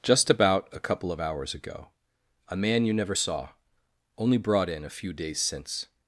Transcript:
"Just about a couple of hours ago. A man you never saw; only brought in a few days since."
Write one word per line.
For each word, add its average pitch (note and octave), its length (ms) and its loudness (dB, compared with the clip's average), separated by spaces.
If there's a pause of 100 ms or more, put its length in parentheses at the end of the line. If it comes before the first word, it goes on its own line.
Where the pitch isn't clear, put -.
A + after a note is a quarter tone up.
"Just - 260 4
about G2 420 4
a - 80 -12
couple - 320 -2
of D#2+ 80 -4
hours D#2 340 -4
ago. - 360 -12 (600)
A F2+ 60 -6
man A2+ 300 2
you A2 80 2
never G2+ 220 0
saw; E2 360 -2 (680)
only B2 200 4
brought G2+ 320 2
in D#2 160 -6
a - 40 -10
few - 240 -8
days D#2 280 -6
since." - 480 -6 (200)